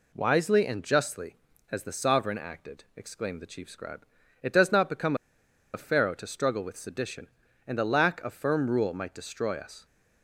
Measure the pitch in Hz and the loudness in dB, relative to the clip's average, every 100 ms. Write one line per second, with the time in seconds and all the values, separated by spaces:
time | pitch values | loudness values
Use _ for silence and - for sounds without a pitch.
0 | _ - 110 156 170 208 185 104 - 147 | _ -2 4 4 6 2 4 -4 2 2
1 | - - 85 _ _ _ _ 104 101 - | 2 -8 -12 _ _ _ _ -8 -6 -2
2 | 135 131 104 104 82 80 76 71 _ - | 2 2 2 -6 -8 -12 -14 -16 _ -20
3 | - - 104 85 82 - 87 - 85 78 | -18 -8 -6 -6 -12 -14 -14 -14 -12 -14
4 | _ _ _ _ 131 185 185 202 185 - | _ _ _ _ 2 4 6 4 2 0
5 | 160 139 _ _ _ _ _ - - 151 | 0 -2 _ _ _ _ _ -16 0 2
6 | 104 85 104 - 135 107 90 - - 82 | 2 -2 -10 -2 0 0 -6 -10 -10 -6
7 | 123 - - _ _ _ - 117 110 139 | -6 -8 -16 _ _ _ -6 -2 2 4
8 | 170 170 120 - 139 156 127 123 101 87 | 4 2 -10 -4 0 2 2 2 2 -2
9 | 92 - - - 113 82 - - _ _ | -8 -10 -14 -4 -4 -4 -8 -18 _ _
10 | _ _ | _ _